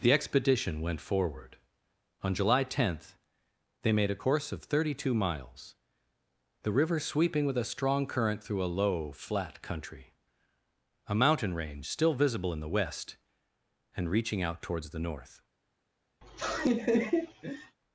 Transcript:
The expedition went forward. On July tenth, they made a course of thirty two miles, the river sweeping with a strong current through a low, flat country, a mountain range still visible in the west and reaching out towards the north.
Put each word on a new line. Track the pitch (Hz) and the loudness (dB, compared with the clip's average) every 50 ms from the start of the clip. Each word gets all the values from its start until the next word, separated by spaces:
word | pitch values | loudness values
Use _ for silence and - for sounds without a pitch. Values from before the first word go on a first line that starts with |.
The | - 120 135 | 6 6 4
expedition | 143 - - - 139 120 131 131 - - 92 78 78 | 4 2 2 0 2 4 4 2 4 2 -2 -2 -2
went | 80 85 85 | -2 -2 -2
forward. | 82 - - 101 95 92 82 71 67 - - - _ _ _ _ _ _ _ _ _ _ _ _ _ | -4 -2 0 2 2 2 0 -2 -6 -14 -18 -20 _ _ _ _ _ _ _ _ _ _ _ _ _
On | - 98 95 | -2 -2 0
July | 95 98 104 120 135 135 | 2 4 4 4 4 2
tenth, | - - - 123 95 82 76 - - - _ _ _ _ _ _ _ _ _ _ _ _ _ | 0 0 0 0 0 0 -4 -8 -18 -20 _ _ _ _ _ _ _ _ _ _ _ _ _
they | - 113 | 0 2
made | 110 107 104 98 | 4 4 2 2
a | 101 - | 0 0
course | - 131 143 151 - - | 0 0 0 0 -2 -6
of | - 87 | -8 -10
thirty | - _ - 151 160 156 | -4 _ 0 0 0 0
two | 139 - - 139 120 | -4 -2 -2 0 2
miles, | 110 101 90 80 71 64 62 - - - - - _ _ _ _ _ _ _ _ _ _ _ _ _ _ _ _ _ - | 2 2 2 0 -2 -6 -12 -18 -20 -20 -20 -20 _ _ _ _ _ _ _ _ _ _ _ _ _ _ _ _ _ -4
the | 110 | 0
river | 101 123 160 160 175 156 | 2 2 2 2 0 -2
sweeping | - - - 147 170 170 175 151 147 | -2 -2 0 2 2 2 2 0 0
with | 139 123 | 0 0
a | 123 110 | 0 -2
strong | - - - 135 135 139 139 139 | -2 -4 -2 0 0 2 0 0
current | 135 - 127 117 107 107 104 - | 0 0 0 2 2 0 -2 -4
through | - 104 95 | -4 -2 0
a | 92 90 87 | 0 0 2
low, | 92 101 101 92 85 78 76 | 2 2 2 2 0 -4 -6
flat | 71 - - - 107 101 90 80 - - | -8 -12 -8 -4 -2 -2 -2 -4 -10 -14
country, | - - 87 80 - - 78 71 67 - _ _ _ _ _ _ _ _ _ _ _ _ _ _ _ _ _ _ _ | -8 -6 -6 -6 -6 -10 -14 -16 -18 -20 _ _ _ _ _ _ _ _ _ _ _ _ _ _ _ _ _ _ _
a | - 104 | -2 2
mountain | 107 123 143 156 143 117 95 87 | 4 4 4 4 2 0 -2 -2
range | 82 78 76 73 71 71 - | -2 -4 -4 -6 -8 -8 -8
still | - - 160 165 | -2 2 2 2
visible | 147 123 147 135 117 104 90 90 | 4 2 2 2 2 0 -2 -2
in | 82 78 | -2 -2
the | 78 78 87 | -4 0 0
west | 104 92 73 - - - - - _ _ _ _ _ _ _ _ _ _ _ _ _ _ _ _ | 0 0 -2 -4 -10 -12 -14 -16 _ _ _ _ _ _ _ _ _ _ _ _ _ _ _ _
and | - 90 82 | -4 -2 0
reaching | 90 113 113 - 110 95 | 0 0 0 0 -2 -2
out | 90 82 80 - | -2 -2 -4 -6
towards | - - 87 82 78 76 | -6 -4 -4 -4 -4 -6
the | - 82 | -6 -4
north. | 82 85 78 65 - - - - _ _ _ _ _ _ _ _ _ _ _ _ _ _ _ _ - - - - - - - - 311 254 226 - - 247 226 214 - - - 330 330 - - - - 262 285 - - - _ _ _ _ | -4 -4 -4 -6 -10 -16 -20 -20 _ _ _ _ _ _ _ _ _ _ _ _ _ _ _ _ -20 -20 -10 -6 -4 -4 -2 0 2 2 2 2 2 2 2 2 4 2 0 0 0 -2 -12 -12 -10 -10 -10 -10 -14 -20 _ _ _ _